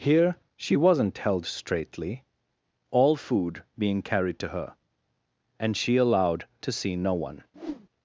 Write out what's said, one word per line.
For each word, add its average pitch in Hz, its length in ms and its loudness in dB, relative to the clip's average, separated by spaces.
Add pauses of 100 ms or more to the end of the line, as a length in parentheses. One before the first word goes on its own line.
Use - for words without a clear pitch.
Here 165 360 4 (180)
she - 200 0
wasn't 143 440 4
held 95 260 0
straitly, 85 760 -6 (680)
all 135 260 4
food 92 460 -2 (160)
being 101 240 0
carried 92 400 -2
to 85 120 -6
her, 82 260 -8 (840)
and 110 180 -2
she 123 200 0
allowed 95 480 2 (160)
to - 100 -6
see 98 240 -4
no 92 200 -2
one. 76 280 -6 (640)